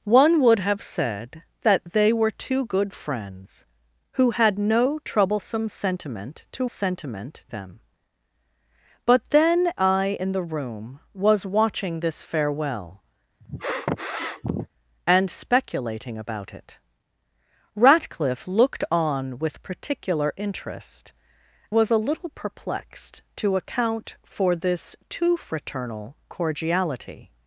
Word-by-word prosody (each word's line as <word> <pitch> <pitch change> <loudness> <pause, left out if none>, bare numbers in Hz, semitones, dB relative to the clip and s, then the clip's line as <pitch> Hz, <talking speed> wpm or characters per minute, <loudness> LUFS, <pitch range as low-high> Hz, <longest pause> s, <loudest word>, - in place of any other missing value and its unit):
One 280 +9 +7
would 230 -4 +7
have 200 +1 0
said 125 +2 -4 0.2
that 195 -5 +3
they 215 0 +5
were 225 -1 +2
two 265 +3 -2
good 200 -1 0
friends 100 - -8 0.5
who 255 -2 +4
had 220 -3 +4
no 230 +8 +2
troublesome 215 -3 0
sentiment 150 - -5
to 255 - -2
sentiment 155 - -5
them. 100 -7 -11 1.3
But 245 -1 +5
then 340 +3 +5
eye 190 +1 +2
in 190 +1 -2
the 190 -2 -1
room 130 -5 -7
was 205 +1 +3
watching 195 -4 0
this 165 -2 -1
farewell, 145 - -3 2.0
and 185 +1 +5
speculating 120 - -1
about 110 -3 -7
it. - - -17 1.0
Ratcliffe 205 - +5
looked 230 +8 +3
on 140 -6 0
with 160 0 -4
particular 180 - -2
interest 200 -1 -7 0.6
was 225 +1 +3
a 220 -1 +4
little 315 +6 -3
perplexed - - -7
to 200 -3 +1
account 225 +3 -2
for 180 -3 0
this 180 0 -2
too 345 0 +2
fraternal 125 - -7
cordiality. 165 -2 -3
185 Hz, 105 wpm, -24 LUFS, 145-220 Hz, 2.0 s, One